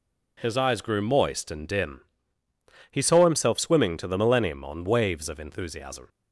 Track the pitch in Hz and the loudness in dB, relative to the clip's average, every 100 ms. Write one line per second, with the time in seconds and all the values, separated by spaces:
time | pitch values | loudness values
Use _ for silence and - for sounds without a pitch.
0 | _ _ _ _ 120 117 131 110 - 104 | _ _ _ _ -4 -2 -2 -2 -2 -2
1 | 104 139 82 65 - 76 78 101 80 67 | 0 2 0 -2 -10 -12 -4 -4 -4 -10
2 | _ _ _ _ _ _ _ - - 143 | _ _ _ _ _ _ _ -20 -8 -4
3 | 131 170 175 151 120 107 - 165 101 82 | 4 6 6 4 0 0 2 2 4 0
4 | 92 92 110 123 98 69 69 78 90 120 | -4 0 4 4 0 -4 -10 -8 0 0
5 | 104 80 73 78 76 104 90 76 71 65 | 0 -2 -8 -10 -12 -10 -10 -10 -14 -16
6 | 62 _ _ | -18 _ _